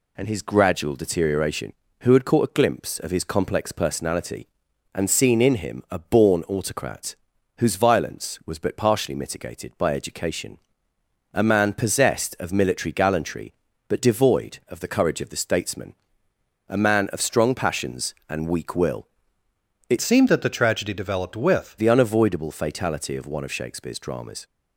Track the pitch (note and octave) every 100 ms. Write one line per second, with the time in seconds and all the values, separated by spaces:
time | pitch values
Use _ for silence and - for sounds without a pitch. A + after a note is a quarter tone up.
0 | _ - G2+ G#2 - G2+ F#2+ F2 D2+ C2+
1 | E2+ F2 D#2 D2 D#2 - G1+ _ _ _
2 | A#2+ C3 - D#3 - - A2 C2 - -
3 | E2 F2+ - G2+ F#2+ F2 - - D#2+ -
4 | E2 F2 - G#1+ - _ _ _ _ -
5 | G2 - C3 A2+ B2+ A#2 C#2+ B1 _ F2
6 | _ A#2 G#2 F2 - G2 - - B1+ G1+
7 | - - _ _ _ _ A#2 F#2 A#2 A2+
8 | C#2+ - - - - D#2 - - G#2+ G#2+
9 | - C#2 B1+ - A#1+ - - _ E2+ C#2+
10 | - - E2+ - G#1 - _ _ _ _
11 | _ _ _ - A2 G#2+ G#2 - A2+ -
12 | B2 - - - F2 G2 F#2+ F2+ E2+ -
13 | F#2+ F#2 - - G#1+ _ _ _ _ G#2
14 | B2 G#2+ C3+ E2 A1 - _ E2+ - -
15 | E2+ C#2+ - - - F2+ - - G#1+ -
16 | _ _ _ _ _ _ _ G2 G#2+ G#2
17 | G2 - - A#2 A#2 B2+ F#2+ - C2 B1
18 | - _ _ D#2 E2 E2+ - F2 E2 A1
19 | - _ _ _ _ _ _ _ _ B2
20 | - B3+ C4 A#2+ B2 - A#2 A2 G2+ G2+
21 | G2 F#2+ F2+ G#2+ D#3+ C3 - - A2 B2
22 | A2+ A2 A2 E2 D#2 - D#2 - F2 D2
23 | - C2+ C2+ D2 C#2 - A#1+ - B1+ A#1
24 | - B1 A1+ G#1 - _ _